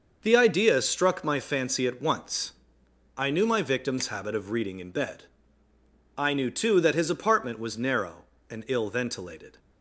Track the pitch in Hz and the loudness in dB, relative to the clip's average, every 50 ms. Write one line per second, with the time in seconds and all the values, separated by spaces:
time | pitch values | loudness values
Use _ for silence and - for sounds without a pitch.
0 | _ _ _ _ - 220 233 240 247 220 160 175 220 220 156 131 123 - - - | _ _ _ _ 4 6 6 8 8 6 6 6 4 6 4 4 2 0 0 2
1 | 180 185 180 - - 156 147 139 - - 147 135 127 127 - - 127 123 123 123 | 2 2 2 2 -2 -2 -2 -2 -2 -2 -2 -2 -2 -2 -2 -2 -2 -2 -2 -2
2 | 135 160 131 - - - - - - - - _ _ _ _ _ _ _ _ _ | -2 -2 -2 -2 -4 -8 -8 -8 -8 -8 -12 _ _ _ _ _ _ _ _ _
3 | _ _ _ - 135 139 143 170 214 226 226 214 160 123 135 123 - 135 127 127 | _ _ _ -4 -2 0 0 0 2 2 2 0 0 0 -2 -2 0 -4 -4 -4
4 | - - 110 101 95 107 110 107 92 98 110 117 107 98 92 92 90 90 90 147 | -4 -6 -8 -8 -6 -4 -4 -4 -4 -2 -4 -2 -2 -4 -6 -10 -12 -8 -4 -4
5 | 135 101 90 - - _ _ _ _ _ _ _ _ _ _ _ _ _ _ _ | -4 -4 -8 -18 -20 _ _ _ _ _ _ _ _ _ _ _ _ _ _ _
6 | _ _ _ - 143 143 143 139 131 120 110 - - 233 208 180 160 160 143 160 | _ _ _ -2 -2 0 0 0 -2 -2 -2 -2 0 4 4 6 4 4 2 2
7 | 170 - - - - 208 220 208 - 123 117 110 113 113 104 110 120 135 131 113 | 0 -2 -4 -2 2 2 2 2 2 -6 -8 -6 -8 -8 -6 -4 -2 0 0 0
8 | 98 85 82 - - _ _ _ _ _ 117 110 107 - 131 120 110 101 98 123 | -2 -4 -8 -16 -20 _ _ _ _ _ -14 -12 -6 -2 -2 -2 -2 -2 -2 -4
9 | 123 117 - - 92 87 82 80 - - - - _ _ _ _ | -4 -4 -6 -10 -10 -12 -14 -16 -18 -20 -20 -20 _ _ _ _